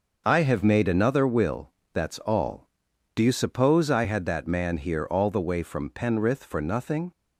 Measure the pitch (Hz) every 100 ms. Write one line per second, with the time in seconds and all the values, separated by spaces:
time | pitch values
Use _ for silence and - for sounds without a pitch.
0 | _ _ 110 156 143 113 104 107 101 90
1 | 110 139 135 117 90 64 71 _ _ 92
2 | 80 - - 107 64 50 _ _ _ _
3 | _ - 117 - 120 - 131 165 147 120
4 | 113 107 87 80 - 87 87 82 76 78
5 | - 90 104 101 85 87 82 76 71 -
6 | 120 110 110 139 - 80 76 113 - 156
7 | 175 _ _